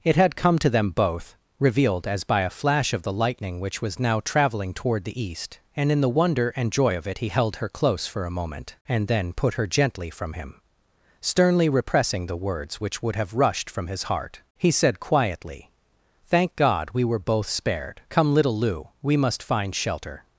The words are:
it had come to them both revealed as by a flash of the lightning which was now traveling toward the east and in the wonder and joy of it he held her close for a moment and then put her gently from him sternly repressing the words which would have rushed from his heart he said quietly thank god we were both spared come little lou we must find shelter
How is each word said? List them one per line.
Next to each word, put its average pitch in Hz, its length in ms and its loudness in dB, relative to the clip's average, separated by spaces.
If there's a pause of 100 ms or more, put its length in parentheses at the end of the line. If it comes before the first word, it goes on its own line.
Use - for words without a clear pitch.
it 160 120 4
had 180 200 6
come 175 240 4
to 151 100 4
them 107 200 4
both 85 460 0 (240)
revealed 113 480 2
as 98 160 -2
by 104 180 2
a 92 80 0
flash 143 420 0
of 92 120 -4
the 101 100 -4
lightning 101 460 -2
which 95 240 -4
was 104 160 -6
now 117 200 2
traveling 107 540 0
toward 110 300 -2
the 107 180 -8
east - 380 -10 (160)
and 143 160 0
in 147 100 2
the 131 80 4
wonder 131 460 2
and 120 160 -2
joy 120 260 2
of 85 100 -6
it 95 120 -6
he 117 80 -4
held 110 300 -2
her 104 120 -6
close - 380 -2
for 92 180 -6
a 87 60 -6
moment 85 440 -8 (140)
and 107 180 0
then 95 240 -2
put 123 240 0
her 110 120 -2
gently 95 420 0
from 80 240 -8
him 78 220 -12 (640)
sternly 175 500 4
repressing 127 560 2
the 85 120 -6
words 85 440 -6
which 104 220 -6
would 113 120 -2
have 104 200 -4
rushed 120 340 0
from 87 180 -6
his 95 160 -8
heart - 380 -6 (160)
he 175 140 2
said 131 280 2
quietly 92 680 -2 (560)
thank 175 300 0
god 104 380 2
we 123 100 2
were 117 160 0
both 110 280 0
spared - 640 -4
come 151 240 4
little 139 240 2
lou 101 300 0 (140)
we 147 160 2
must 131 260 0
find 101 320 -2
shelter 78 480 -6 (140)